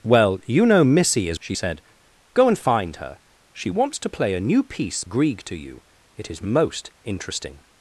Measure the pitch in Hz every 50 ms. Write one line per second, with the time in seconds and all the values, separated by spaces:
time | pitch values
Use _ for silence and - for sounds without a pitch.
0 | - 110 123 117 110 98 95 92 - - 113 165 233 233 214 185 151 127 135 -
1 | 131 - - 123 95 82 82 78 - - 95 - - 90 78 - _ _ _ _
2 | _ _ _ _ _ _ _ 247 262 254 214 - - 131 120 110 92 85 78 -
3 | 69 67 67 - _ _ _ _ _ _ _ - - 190 180 202 262 285 - -
4 | - 180 - - 131 104 92 90 95 120 196 269 269 - - - 139 92 - -
5 | - 90 98 123 151 156 117 - - - 92 82 71 67 64 - _ _ _ _
6 | _ _ _ - - - - - 98 98 117 151 165 - - - - - _ _
7 | _ 117 101 85 - - - - - 73 69 69 _ _ _ _